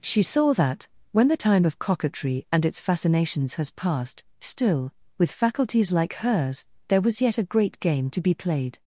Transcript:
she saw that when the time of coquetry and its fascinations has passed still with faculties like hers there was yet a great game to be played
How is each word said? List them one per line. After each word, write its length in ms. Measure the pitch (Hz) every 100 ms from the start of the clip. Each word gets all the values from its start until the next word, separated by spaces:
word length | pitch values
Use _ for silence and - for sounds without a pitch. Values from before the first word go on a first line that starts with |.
she 220 | - 214
saw 300 | 190 294 302
that 320 | 226 135 131 - - -
when 160 | 208 262
the 100 |
time 300 | 320 214 196
of 160 | 170 -
coquetry 640 | - 175 147 - 139 127 -
and 120 | 165
its 140 | 160 -
fascinations 760 | - 175 165 165 165 147 135
has 180 | - 147
passed 500 | - 185 139 123 - _ _
still 540 | - - 233 147 131 _ - -
with 140 | 175
faculties 580 | - 226 247 247 233 185
like 240 | 175 165
hers 500 | - 233 208 135 135 - - -
there 140 | 190
was 200 | 208 220
yet 160 | 254 226
a 120 | 190
great 320 | 226 202 -
game 280 | 180 143 131
to 100 | 185
be 120 | 180
played 460 | 170 180 151 127 - _